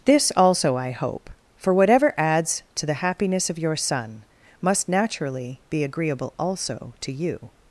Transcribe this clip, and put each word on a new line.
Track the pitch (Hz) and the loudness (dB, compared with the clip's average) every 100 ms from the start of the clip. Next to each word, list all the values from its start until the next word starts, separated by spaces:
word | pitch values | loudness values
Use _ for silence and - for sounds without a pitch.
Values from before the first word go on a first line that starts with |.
This | - 285 - | 6 4 4
also | - 185 180 151 127 | 4 4 4 0 0
I | 127 | -4
hope, | 120 127 - - - _ | -4 -6 -6 -14 -20 _
for | _ - | _ 0
whatever | 185 190 254 294 - | 4 6 6 4 2
adds | 156 160 165 - - | 2 2 0 -6 -6
to | - 151 | -6 -4
the | 143 | -2
happiness | 180 180 196 185 - | -2 0 0 0 -2
of | 165 | -2
your | 160 | -2
son | 156 - 139 110 110 - _ - _ | -2 -2 -2 -4 -14 -20 _ -20 _
must | 180 196 - | 0 0 0
naturally | 185 220 - 143 131 123 131 _ | 0 0 -4 -6 -6 -8 -12 _
be | 156 | -4
agreeable | 139 147 160 135 135 - | -2 -2 -4 -4 -6 -4
also | 175 190 - 120 - - | -4 -4 -6 -8 -10 -10
to | - | -10
you." | 135 170 110 107 _ _ | -6 -6 -6 -12 _ _